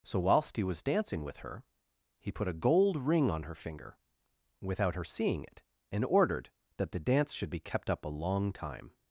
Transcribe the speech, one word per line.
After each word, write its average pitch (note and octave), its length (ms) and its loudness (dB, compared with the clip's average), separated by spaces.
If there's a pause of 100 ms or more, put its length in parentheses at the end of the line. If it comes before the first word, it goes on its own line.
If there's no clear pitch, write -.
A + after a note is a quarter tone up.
So - 160 0
whilst G2+ 380 4
he A2 60 2
was F2+ 180 -2
dancing C#3 420 0
with C#2+ 140 -8
her, G#2+ 260 -10 (560)
he G#2 120 -6
put G2 160 -2
a E2 120 -4
gold E3+ 380 4
ring C#3+ 320 4
on D#2+ 140 0
her D#2+ 120 -8
finger D2 420 -10 (600)
without F#2 360 0
her F2 80 -4
seeing A2+ 400 -2
it, - 200 -18 (280)
and G#2+ 140 0
ordered A2+ 460 2 (260)
that F#2 140 -2
the F#2 80 -4
dance C3 340 2
should - 160 -6
be D#2+ 100 -4
kept - 300 -4
up F2+ 160 -2
a D2+ 140 -4
long G2 340 0
time. C#2 400 -10 (160)